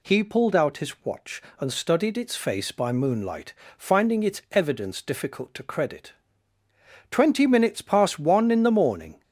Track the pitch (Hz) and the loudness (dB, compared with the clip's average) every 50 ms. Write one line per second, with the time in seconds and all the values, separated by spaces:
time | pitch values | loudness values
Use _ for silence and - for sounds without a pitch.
0 | _ - 196 208 208 214 - 226 240 220 185 175 156 147 - - 151 - - _ | _ 2 2 2 2 0 0 0 0 2 2 2 2 0 -2 -6 -10 -10 -10 _
1 | _ - 82 - _ - - - - - - - 143 135 - - - - 165 165 | _ -8 -8 -8 _ -16 -16 -16 -16 -20 -12 -8 -6 -6 -6 -6 0 0 0 0
2 | 208 220 202 240 247 - - - - 135 101 98 - - - - 123 120 123 123 | 0 -4 -4 -6 -8 -8 -10 -6 -4 -4 -4 -4 -6 -8 -6 -4 -4 -2 0 0
3 | 135 135 123 110 101 92 82 78 - - - _ - - - _ - - 190 196 | 0 0 -2 -2 -4 -6 -8 -10 -14 -16 -20 _ -20 -20 -20 _ 0 2 2 2
4 | 214 226 226 214 214 202 196 - _ _ - 202 175 147 135 110 101 95 92 - | 4 2 0 0 -2 -2 -4 -6 _ _ -2 -2 0 0 -4 -4 -6 -8 -8 -10
5 | - - 135 - - 135 - - 131 - _ - 127 - - - 143 - - - | -8 -8 -8 -6 -6 -8 -8 -10 -14 -14 _ -14 -14 -8 -4 -4 -4 -4 -6 -16
6 | - - _ _ _ _ _ _ _ _ _ _ _ _ _ _ _ _ - - | -20 -20 _ _ _ _ _ _ _ _ _ _ _ _ _ _ _ _ -20 -20
7 | _ _ - - 285 320 - - 277 269 247 233 226 214 - - - - - 202 | _ _ 2 4 4 4 6 4 4 4 6 4 4 2 0 -6 -4 2 4 4
8 | 202 - - - 147 160 185 214 226 233 233 226 226 233 226 214 170 127 101 85 | 4 2 0 -2 2 4 4 4 4 4 2 4 4 4 4 4 4 2 0 -4
9 | 78 80 - _ _ _ | -10 -16 -18 _ _ _